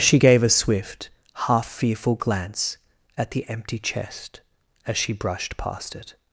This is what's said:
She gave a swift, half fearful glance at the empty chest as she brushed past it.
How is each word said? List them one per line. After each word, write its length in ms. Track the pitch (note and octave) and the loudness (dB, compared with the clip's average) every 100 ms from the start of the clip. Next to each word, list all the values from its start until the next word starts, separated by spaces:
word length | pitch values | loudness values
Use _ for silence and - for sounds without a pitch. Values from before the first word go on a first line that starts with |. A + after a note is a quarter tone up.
She 160 | - | 6
gave 300 | C#3+ C3+ B2 | 8 8 8
a 40 | A#2 | 6
swift, 600 | - - G2+ - - - _ _ - - | 2 2 0 -2 -14 -16 _ _ -6 0
half 200 | A#2 - | 0 0
fearful 480 | - B2 A2 - | -2 -2 0 0
glance 640 | A#2 A#2+ G2 F2+ G#2 - - _ _ _ - | 0 0 -2 -4 -6 -6 -8 _ _ _ -6
at 140 | A#2 | -4
the 140 | - - | -4 -6
empty 300 | A2+ - A2+ | -8 -6 -6
chest 600 | - - - - - - _ _ _ _ - | -4 -6 -8 -12 -16 -20 _ _ _ _ -6
as 100 | G#2+ | -4
she 140 | - | -4
brushed 460 | G#2 G2+ F2+ - - | -2 -4 -4 -8 -6
past 360 | - - - | -8 -8 -10
it. 220 | - - - _ | -12 -16 -20 _